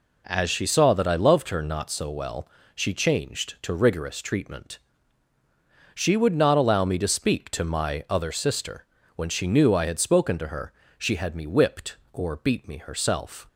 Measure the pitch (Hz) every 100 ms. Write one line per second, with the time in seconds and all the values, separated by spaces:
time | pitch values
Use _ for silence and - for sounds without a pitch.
0 | _ _ - 92 90 - 95 - 143 98
1 | 90 85 113 170 - 87 76 78 73 -
2 | 73 73 65 62 - _ _ - - 95
3 | 165 131 71 - - - - 85 117 85
4 | 69 - - 104 - - - - _ _
5 | _ _ _ _ _ _ _ _ _ -
6 | - 214 233 156 147 147 120 101 92 92
7 | 95 - 214 - - - 82 80 76 73
8 | - 95 82 - 139 - - - _ _
9 | _ - 82 - 90 123 143 92 80 82
10 | - 180 - 87 78 76 - _ _ _
11 | - 98 90 82 76 110 131 - - -
12 | _ - 87 76 139 120 - 73 - -
13 | - 82 - - -